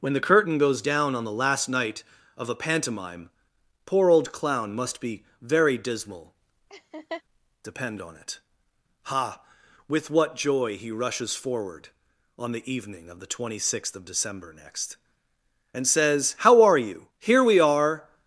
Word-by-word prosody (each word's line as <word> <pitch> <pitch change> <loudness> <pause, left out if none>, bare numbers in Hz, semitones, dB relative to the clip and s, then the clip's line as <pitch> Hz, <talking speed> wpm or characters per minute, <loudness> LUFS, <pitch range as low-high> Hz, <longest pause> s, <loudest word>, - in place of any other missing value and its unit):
When 135 - -3
the 135 - 0
curtain 165 -1 +4
goes 140 -3 +2
down 145 -2 0
on 120 - -5
the 110 - -8
last 135 +4 0
night 125 -4 -3 0.3
of 125 0 -10
a 120 - -3
pantomime, 105 - -4 0.6
poor 190 -1 +3
old 165 -2 +5
clown 140 -9 -4
must 125 +3 -5
be 115 -5 -9 0.2
very 150 +1 +2
dismal, 115 -4 -9 1.3
depend - - -9
on - - -17
it. - - -12 0.6
Ha! - - -4 0.5
with 155 0 -3
what 155 0 +1
joy 135 -8 -1
he 115 +3 -12
rushes 120 0 -4
forward 105 - -8 0.5
on 120 0 -7
the 115 +3 -8
evening 100 -9 -10
of 90 +1 -20
the 95 - -16
twenty 110 -3 -7
sixth - - -2
of 95 - -16
December 95 -2 -5
next, 80 0 -9 0.8
and 130 +1 -6
says 145 0 +3
'How 240 - +9
are 215 -3 +8
you? 110 -7 -7
Here 255 +4 +5
we 215 -6 +6
are!' 150 0 +2
125 Hz, 155 wpm, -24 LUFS, 110-150 Hz, 1.3 s, How